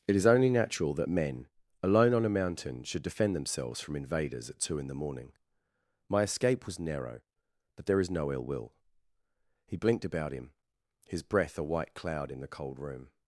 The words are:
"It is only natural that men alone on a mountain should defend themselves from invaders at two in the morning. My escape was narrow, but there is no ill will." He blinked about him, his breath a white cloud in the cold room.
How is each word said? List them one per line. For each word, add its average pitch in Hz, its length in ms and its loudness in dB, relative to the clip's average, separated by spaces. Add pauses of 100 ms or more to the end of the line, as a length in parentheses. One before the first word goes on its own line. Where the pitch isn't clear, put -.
"It 98 80 4
is 95 100 4
only 127 240 8
natural 107 460 2
that 76 140 0
men 73 400 0 (360)
alone 113 300 6
on 113 120 2
a 110 40 2
mountain 87 540 -2
should 80 200 -6
defend 98 320 0
themselves 67 460 -4
from 73 140 -6
invaders 67 540 -4
at - 100 -16
two 78 200 -4
in 69 80 -6
the 67 80 -8
morning. 67 380 -8 (760)
My 104 140 4
escape 127 420 0
was 90 140 -8
narrow, 67 420 -4 (540)
but 80 100 -16
there 98 160 4
is 90 100 0
no 76 220 0
ill 64 120 -4
will." 62 280 -6 (920)
He 98 100 -8
blinked 110 280 2
about 78 280 -4
him, 65 200 -12 (520)
his 85 180 -6
breath 90 360 0
a 80 40 -2
white 78 320 -4
cloud 76 360 -6
in 65 100 -10
the 69 60 -10
cold 67 320 -10
room. 65 320 -10 (160)